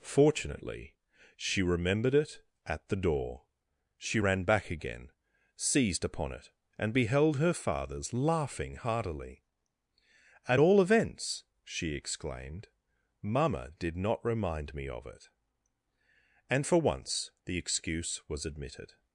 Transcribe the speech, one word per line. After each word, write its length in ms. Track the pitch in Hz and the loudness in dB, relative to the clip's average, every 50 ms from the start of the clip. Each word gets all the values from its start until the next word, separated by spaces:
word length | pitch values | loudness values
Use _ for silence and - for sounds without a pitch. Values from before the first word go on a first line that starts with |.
Fortunately, 960 | - - - 139 143 151 - - - 73 - - - 58 55 58 58 - _ _ _ _ _ _ - _ _ | -12 2 6 6 6 6 6 2 -6 -6 -8 -8 -8 -10 -10 -10 -14 -16 _ _ _ _ _ _ -20 _ _
she 240 | - - - - 101 | -8 -4 -2 2 2
remembered 520 | 92 87 87 85 85 87 98 107 113 131 135 | 4 4 4 2 2 2 2 2 2 4 4
it 300 | 147 156 - - - _ _ _ _ _ | 4 4 2 -8 -18 _ _ _ _ _
at 240 | - 80 - _ - | -6 -6 -6 _ -4
the 60 | 107 | -4
door; 500 | 98 90 87 76 69 64 62 62 62 _ _ _ _ _ _ _ _ _ _ _ | 0 2 2 2 2 -2 -4 -8 -12 _ _ _ _ _ _ _ _ _ _ _
she 220 | _ - - - | _ -8 -2 0
ran 280 | 110 101 98 95 95 87 | 2 4 4 4 4 4
back 260 | 92 110 101 - - | 4 2 2 2 -4
again, 400 | 87 78 - 62 58 60 62 - _ _ _ _ _ _ _ _ _ | -8 -6 -6 -8 -10 -10 -14 -20 _ _ _ _ _ _ _ _ _
seized 480 | - - - - 151 127 101 78 - - | -6 -4 2 4 4 4 4 2 -2 -4
upon 280 | - - - 78 65 | -4 -4 -4 -6 -6
it, 180 | 64 62 - - _ _ _ _ _ - | -6 -10 -14 -20 _ _ _ _ _ -4
and 160 | - 107 110 | -4 0 2
beheld 420 | 131 123 101 131 143 151 160 151 131 | 2 2 2 2 4 4 2 2 2
her 140 | 160 175 | 0 0
fathers 600 | 160 - - 110 80 69 69 69 69 71 71 - | 0 0 -2 -2 -2 -2 -4 -6 -8 -8 -8 -6
laughing 640 | 113 120 135 156 165 160 147 - - - 73 67 69 | -4 -2 0 0 0 0 -2 -4 -6 -8 -8 -8 -8
heartily. 680 | - - 120 113 117 110 92 76 69 64 64 65 _ _ _ _ _ _ _ _ _ _ _ _ _ _ _ _ _ _ _ _ - _ | -6 -4 -2 -2 -2 -4 -6 -6 -8 -10 -12 -14 _ _ _ _ _ _ _ _ _ _ _ _ _ _ _ _ _ _ _ _ -14 _
"At 140 | - 123 | 0 4
all 220 | 139 151 175 202 202 | 6 6 8 8 6
events," 640 | 185 175 220 226 160 80 - - - - - - - _ _ _ _ | 6 6 6 4 4 0 -6 -8 -8 -8 -8 -8 -10 _ _ _ _
she 300 | - - - 87 80 73 | -10 -8 -4 -4 -4 -4
exclaimed, 720 | 69 - - - - - 76 65 64 65 67 80 98 - _ _ _ _ _ _ _ _ _ _ _ | -4 -6 -8 -10 -8 -8 -8 -8 -8 -10 -12 -12 -12 -14 _ _ _ _ _ _ _ _ _ _ _
"mamma 500 | - 104 113 135 160 156 98 65 62 65 80 _ | -6 -2 0 2 2 0 0 -4 -6 -12 -10 _
did 160 | 90 85 80 | -4 -4 -2
not 280 | 90 92 104 113 - - | 0 0 0 -2 0 -2
remind 500 | 117 117 113 101 87 80 78 73 73 71 | -2 -2 0 -2 -2 -2 -4 -6 -8 -8
me 140 | 71 67 | -8 -8
of 180 | 67 60 60 58 | -8 -8 -10 -12
it," 240 | - - - - _ _ _ _ _ _ _ _ _ _ _ _ _ _ _ _ _ _ _ _ _ _ _ _ _ | -14 -16 -18 -20 _ _ _ _ _ _ _ _ _ _ _ _ _ _ _ _ _ _ _ _ _ _ _ _ _
and 160 | 123 139 147 | 0 0 2
for 140 | - 180 170 | 4 4 4
once 520 | 151 113 69 67 65 - - - - - _ _ _ | 6 4 2 0 -4 -6 -6 -6 -6 -8 _ _ _
the 120 | - 92 | -4 -4
excuse 640 | 87 - - - - - - 80 82 82 - - - _ | -4 -2 -2 -4 -4 -2 -2 -2 -2 -2 -4 -8 -8 _
was 180 | - 76 73 - | -8 -8 -6 -6
admitted. 480 | 78 73 76 69 62 - - - - _ _ _ _ | -8 -8 -8 -10 -12 -12 -14 -16 -18 _ _ _ _